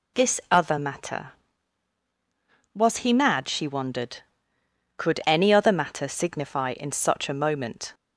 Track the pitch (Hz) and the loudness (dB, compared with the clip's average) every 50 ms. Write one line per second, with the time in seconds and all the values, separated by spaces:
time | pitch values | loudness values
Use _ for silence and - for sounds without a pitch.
0 | _ _ _ - 254 247 - - _ _ 180 180 165 - 156 143 143 139 139 - | _ _ _ 0 0 2 0 -6 _ _ 2 2 4 2 -2 -2 -2 -6 -8 -10
1 | - - - - - - - _ _ _ _ _ _ _ _ _ _ _ _ _ | -10 -8 -8 -8 -10 -12 -20 _ _ _ _ _ _ _ _ _ _ _ _ _
2 | _ _ _ _ _ _ _ _ _ _ _ _ _ _ _ 196 220 226 - - | _ _ _ _ _ _ _ _ _ _ _ _ _ _ _ 2 2 2 2 2
3 | - 247 240 254 285 254 160 131 131 - - - - 143 139 139 131 131 123 127 | 0 2 4 4 4 4 2 0 -2 -4 -4 -4 -4 -4 -2 -4 -4 -4 -4 -4
4 | 120 - - - _ _ _ _ _ _ _ _ _ _ _ _ _ _ _ - | -6 -6 -10 -18 _ _ _ _ _ _ _ _ _ _ _ _ _ _ _ -4
5 | - 165 156 - - 156 156 160 190 208 208 208 208 233 196 160 143 - - - | -2 -2 -2 0 2 2 4 4 6 6 6 6 6 4 2 2 -2 -4 -6 -8
6 | 143 135 - - 170 175 - 156 139 - - 139 131 127 123 - - 143 - - | -8 -8 -4 -4 -4 -4 -2 -6 -8 -4 -4 -4 -4 -4 -6 -8 -8 -8 -4 -2
7 | - 170 - - - - 143 139 151 151 151 143 127 110 - - - - - _ | 0 0 0 0 -2 -6 -4 -2 -2 -2 -2 -2 -4 -8 -8 -10 -12 -14 -14 _
8 | _ _ _ | _ _ _